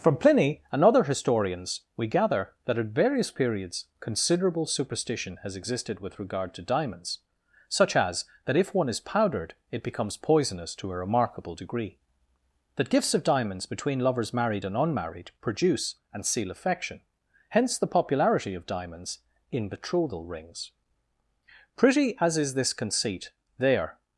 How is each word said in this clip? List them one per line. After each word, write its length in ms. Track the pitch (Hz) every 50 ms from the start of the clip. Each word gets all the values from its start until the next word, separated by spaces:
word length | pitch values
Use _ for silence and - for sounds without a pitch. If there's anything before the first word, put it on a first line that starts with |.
From 160 | - 165 143
Pliny 460 | - - 294 311 240 151 139 151 - _ _
and 120 | - 135 160
other 200 | 220 - 269 185
historians 760 | 135 139 - - 143 120 110 101 95 90 90 92 90 - - _ _ _
we 120 | - 117
gather 460 | 113 147 165 - 165 143 101 95 - _ _ _
that 140 | - 117 117
at 80 | 113
various 420 | 107 107 139 190 254 285 254 196 -
periods 560 | - - 135 120 110 101 95 87 - - - _ _ _
considerable 680 | - 120 110 - - - 170 180 190 185 165 165 160
superstition 720 | - - - 135 - - - - - 117 101 - 98 90 - -
has 120 | 113 95
existed 440 | 95 90 104 123 117 - - 107 92
with 180 | 101 92 -
regard 380 | - 101 92 101 95 95 87 -
to 80 | - 92
diamonds, 560 | - 123 147 160 127 95 87 87 - - - _ _ _ _ _ _ _ _ _ _
such 260 | - - 196 - -
as 300 | 147 104 90 90 - - _ - _ _
that 120 | - 131
if 160 | 165 190 - -
one 160 | 190 160 127
is 100 | 104 -
powdered 540 | _ - - 202 220 196 135 95 82 - - _ _ _
it 140 | - 117 -
becomes 340 | 123 - - 110 101 -
poisonous 560 | - - - 156 156 139 - 95 87 85 - -
to 160 | - - 95
a 80 | 90
remarkable 560 | 90 92 98 113 120 120 - - - - 87 85
degree; 460 | - 95 - - 120 110 92 - _ _ _ _ _ _ _ _ _ _ _ _ _ _ _ _
that 120 | - 135 -
gifts 240 | - 285 294 - -
of 100 | 185 -
diamonds 440 | 170 147 135 117 104 92 92 -
between 320 | - 120 - - 147 139 131
lovers 340 | 123 131 127 120 110 - -
married 320 | 120 120 117 107 101 92
and 140 | 95 98
unmarried 540 | 117 151 170 151 104 82 82 82 87 87 - _ _
produce 540 | - 123 104 - 170 185 151 - - - - _ _ _ -
and 120 | 101 101
seal 240 | - - 123 104 92
affection; 520 | 87 - - 185 101 - - - - - _ _ _ _ _ _ _ _ _ _
hence 280 | - 214 254 240 -
the 160 | - - 160 -
popularity 600 | 180 160 - 147 131 160 214 226 156 - 101 95
of 100 | 87 -
diamonds 540 | - 98 90 90 87 82 85 90 - - - _ _ _ _ _ _
in 160 | - 127 107
betrothal 560 | 98 101 - - - - 175 170 139 - - 82
rings. 480 | 85 87 80 80 82 82 - - - _ _ _ _ _ _ _ _ _ _ _ _ _ _ _ _ - - - _ _
Pretty 400 | - - 269 254 294 285 240 196 -
as 160 | 170 170 156
is 160 | 156 147 139 131
this 200 | 135 123 - -
conceit, 600 | - 127 104 - - - 117 95 87 - - _ _ _ _ _
there 420 | - 127 135 127 104 82 - - _ _ _ _